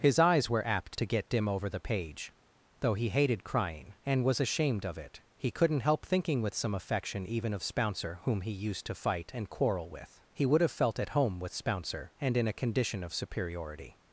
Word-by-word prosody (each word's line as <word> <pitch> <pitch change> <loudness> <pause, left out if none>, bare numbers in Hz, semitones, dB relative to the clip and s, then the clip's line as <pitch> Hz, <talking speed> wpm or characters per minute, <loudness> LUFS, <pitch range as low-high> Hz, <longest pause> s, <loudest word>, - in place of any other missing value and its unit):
His 140 0 +6
eyes 165 -7 +7
were 115 -3 +2
apt 95 -6 -1
to 115 - +1
get 110 -1 -1
dim 115 -3 +2
over 100 0 -1
the 90 -4 -7
page, 85 -9 -4 0.5
though 110 - +2
he 115 +3 0
hated 130 -5 +3
crying, 95 - -2
and 135 -2 +2
was 130 +1 +3
ashamed 130 -3 +2
of 95 -4 -5
it; - - -12 0.2
he - - -2
couldn't 155 -5 +2
help 150 0 +4
thinking 175 -8 +1
with 105 -2 -2
some 110 -3 0
affection 95 0 -3
even 115 -1 -2
of 100 - -4
Spouncer, 95 -8 -2
whom 110 -5 +1
he 105 +1 -5
used 105 -4 -3
to - - -4
fight 85 -1 -2
and 110 -6 -5
quarrel - - 0
with; - - -15
he 140 - 0
would 150 +5 +6
have 170 - +4
felt 115 - +1
at - - -2
home 125 -11 +2
with 90 0 -7
Spouncer, 95 -6 -3
and 130 -3 +2
in 120 -2 +3
a 110 - 0
condition 115 -6 0
of 85 - -9
superiority. 85 -3 -5
110 Hz, 215 wpm, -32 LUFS, 95-130 Hz, 0.5 s, eyes